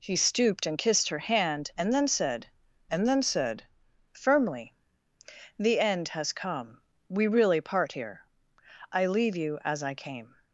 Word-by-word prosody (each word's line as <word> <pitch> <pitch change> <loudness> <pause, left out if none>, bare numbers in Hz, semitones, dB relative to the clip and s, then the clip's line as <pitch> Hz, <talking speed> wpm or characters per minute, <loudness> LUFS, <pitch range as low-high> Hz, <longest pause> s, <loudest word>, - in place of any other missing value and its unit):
He 190 - -4
stooped 220 +1 +3
and 155 -1 -4
kissed 220 -4 +4
her 150 -3 -4
hand, 160 -7 0
and 205 +8 0
then 285 +1 +3
said 280 - 0 0.4
and 195 +8 +1
then 270 +1 +3
said, - - -1 0.5
firmly, 240 - +1 0.9
"The 225 +2 +2
end 185 -6 +1
has 155 -2 -3
come. 130 -10 -8 0.3
We 210 +3 +1
really 210 -7 +4
part 185 +3 -1
here. - - -10 0.7
I 185 0 +1
leave 215 +2 +1
you 150 -3 -4
as 150 -1 -2
I 140 0 -4
came." 130 -4 -12
185 Hz, 155 wpm, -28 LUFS, 150-225 Hz, 0.9 s, kissed